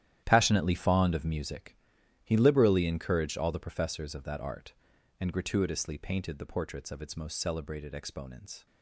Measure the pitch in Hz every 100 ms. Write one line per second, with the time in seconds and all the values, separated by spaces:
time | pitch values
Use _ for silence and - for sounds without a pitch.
0 | _ _ - 117 - 104 85 85 - 92
1 | 90 80 80 78 71 - - _ _ _
2 | _ _ _ 110 131 139 110 92 85 82
3 | - 87 76 - 85 78 - - 82 -
4 | 76 73 69 73 67 57 - _ _ _
5 | _ _ 92 90 - 104 87 80 - 76
6 | - 92 87 71 - 92 80 71 - 71
7 | 73 - 78 - 87 80 73 78 73 71
8 | - - 67 62 101 - _ _